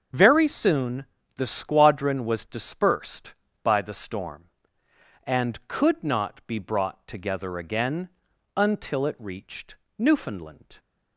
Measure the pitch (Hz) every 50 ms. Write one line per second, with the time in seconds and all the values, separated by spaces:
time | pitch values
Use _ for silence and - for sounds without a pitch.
0 | _ _ - 131 185 226 294 311 320 285 - - - 208 156 139 127 123 123 131
1 | 139 _ _ _ _ _ _ - 131 - - - - - 151 151 151 151 143 139
2 | 139 143 139 135 120 113 117 110 - _ - 113 - - - _ 208 190 110 76
3 | - - - - - - - _ _ _ _ _ _ 117 107 104 95 95 101 -
4 | - - - 104 92 82 73 73 87 87 _ _ _ _ _ _ _ _ _ _
5 | _ _ _ _ _ - 131 127 123 120 110 - _ - - - 269 320 330 330
6 | - 151 127 110 101 90 - - _ - 113 110 92 - 110 101 95 95 - _
7 | _ - - 98 87 101 95 92 95 92 90 87 85 85 107 110 120 131 147 170
8 | 185 175 _ _ _ _ _ _ _ _ _ - 202 208 214 202 - - - 135
9 | 139 147 143 - 113 101 90 95 - _ - - - - - _ _ _ _ -
10 | 220 294 311 - - - 104 92 82 78 73 65 - _ - - _ _ _ _
11 | _ _ _